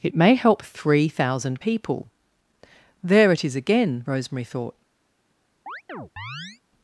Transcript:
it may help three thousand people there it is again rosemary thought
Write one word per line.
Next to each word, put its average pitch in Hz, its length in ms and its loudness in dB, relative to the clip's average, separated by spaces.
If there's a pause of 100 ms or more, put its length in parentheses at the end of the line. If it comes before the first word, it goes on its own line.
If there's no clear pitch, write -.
it - 140 -4
may 170 180 6
help 247 300 2
three 147 460 0
thousand 131 520 -4
people 214 500 -6 (920)
there 196 300 6
it 160 100 0
is 135 140 -4
again 139 500 0
rosemary 131 400 -6
thought 120 320 -10 (2000)